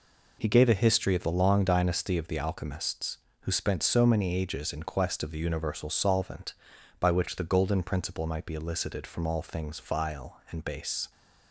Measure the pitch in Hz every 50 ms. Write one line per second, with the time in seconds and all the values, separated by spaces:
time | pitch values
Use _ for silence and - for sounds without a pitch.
0 | _ _ _ _ _ _ _ - - 107 113 120 127 120 107 92 117 113 - -
1 | - 98 92 85 - 82 87 90 92 98 101 101 95 92 90 90 90 90 87 -
2 | - - 92 85 80 - 82 73 69 80 80 - 80 76 69 73 - - - _
3 | - - - _ _ _ _ _ _ 92 90 - - - 98 87 - - - 120
4 | 120 120 117 107 98 90 90 92 95 90 - 71 76 - - 73 73 - - 98
5 | 92 87 - - - 76 80 80 80 85 85 80 80 76 73 - - 76 - -
6 | - 101 95 95 95 - - 92 - - - _ - - - - - - _ _
7 | - 87 87 90 87 - - - 87 82 - 92 95 92 104 95 87 - 101 92
8 | - - - - 82 80 80 80 - - 80 78 78 82 82 - - 78 - 73
9 | - - - - 85 80 82 80 - - - 80 78 76 76 - - - 78 78
10 | 78 80 76 71 64 - - - _ - - 80 78 - 73 67 - - - -
11 | - - _ _ _ _ _ _ _ _